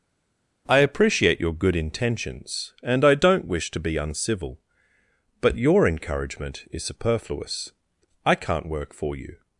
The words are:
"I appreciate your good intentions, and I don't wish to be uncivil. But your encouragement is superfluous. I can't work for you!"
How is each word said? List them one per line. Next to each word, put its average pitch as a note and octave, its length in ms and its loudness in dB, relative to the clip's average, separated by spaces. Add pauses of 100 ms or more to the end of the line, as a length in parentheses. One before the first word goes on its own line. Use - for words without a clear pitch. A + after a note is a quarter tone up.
(680)
"I C3+ 120 6
appreciate C#3+ 600 2
your E2 140 0
good F2 220 2
intentions, E2 1040 -6
and B2+ 220 0
I C#3+ 100 8
don't F3+ 300 4
wish E2+ 260 -4
to - 100 -6
be D#2+ 160 -2
uncivil. D2+ 600 -4 (840)
But - 160 2
your D3+ 300 4
encouragement C#2+ 880 -4
is - 100 -10
superfluous. - 880 -6 (540)
I E3 100 4
can't E2+ 340 -4
work D2+ 240 -8
for D2 220 -6
you!" - 220 -12 (240)